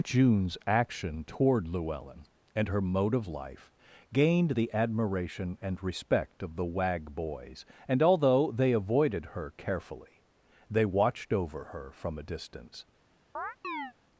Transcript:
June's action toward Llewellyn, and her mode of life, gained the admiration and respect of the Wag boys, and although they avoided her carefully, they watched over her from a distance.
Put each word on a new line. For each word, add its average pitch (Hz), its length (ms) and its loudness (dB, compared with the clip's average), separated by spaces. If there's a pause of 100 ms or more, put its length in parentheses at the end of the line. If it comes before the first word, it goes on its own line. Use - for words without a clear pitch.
June's 113 600 4
action 98 580 0
toward 123 440 2
Llewellyn, 78 580 -6 (300)
and 107 120 0
her 98 140 0
mode 95 320 2
of 120 140 -2
life, 69 440 -10 (420)
gained 160 380 4
the 113 240 0
admiration 101 880 0
and 95 220 -4
respect - 600 -2
of 80 140 -10
the 90 80 -2
Wag 87 500 -2
boys, 73 500 -8 (220)
and 131 160 2
although 147 480 4
they 123 220 2
avoided 107 540 0
her 80 300 -10
carefully, - 680 -8 (480)
they 110 140 4
watched 101 480 2
over 78 320 -2
her 69 260 -12
from 78 260 -8
a 85 60 -10
distance. 78 680 -12 (1300)